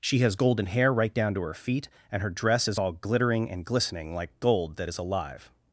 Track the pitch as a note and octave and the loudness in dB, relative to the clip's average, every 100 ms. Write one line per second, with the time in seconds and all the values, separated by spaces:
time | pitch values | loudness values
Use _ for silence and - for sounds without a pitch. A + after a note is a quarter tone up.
0 | - C3 B2 F#2+ B2+ A2 G2 A#2 C3 A#2+ | 2 2 2 4 2 2 0 2 2 4
1 | A2+ A#2+ G#2+ F#2+ E2 D#2 - C3 - _ | 0 0 0 0 -4 -6 -4 -4 -6 _
2 | _ G#2 G2+ F2 A2+ A#2+ - G#2 F#2+ E2+ | _ -4 -4 0 2 2 2 0 -2 -2
3 | G2+ A#2 A#2+ A2+ A2+ F2+ E2 A#2 - F2 | -2 2 2 2 0 -6 -2 -2 -2 -6
4 | D#2 E2+ E2+ _ A#2+ G#2 E2 D#2 F2 E2+ | -8 -8 -8 _ 2 2 0 -6 -6 -6
5 | F2+ F#2+ D2 C2 - _ _ | -4 -4 -4 -12 -20 _ _